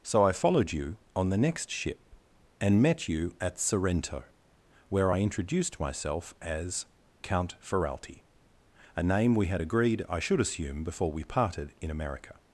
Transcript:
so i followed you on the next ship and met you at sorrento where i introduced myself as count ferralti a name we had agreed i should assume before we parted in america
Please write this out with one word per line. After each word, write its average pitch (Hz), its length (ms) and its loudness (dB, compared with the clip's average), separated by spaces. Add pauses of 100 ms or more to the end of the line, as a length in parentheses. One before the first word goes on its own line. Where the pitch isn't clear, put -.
so 104 220 6
i 95 60 6
followed 156 400 4
you 76 260 -4 (180)
on 95 140 2
the 95 80 2
next 151 320 0
ship - 300 -6 (640)
and 101 200 6
met 160 280 2
you 82 320 -2
at 90 180 -4
sorrento 90 640 0 (640)
where 95 240 2
i 92 120 2
introduced 104 600 -2
myself 76 600 -4
as 85 440 -6 (380)
count 90 380 -2
ferralti 71 640 -4 (760)
a 85 40 0
name 107 320 4
we 104 100 4
had 87 160 0
agreed 113 500 0
i 85 120 -2
should 196 180 0
assume 78 460 -4
before 85 260 -4
we 78 140 -8
parted 87 560 -4
in 82 100 -6
america 76 440 -8 (180)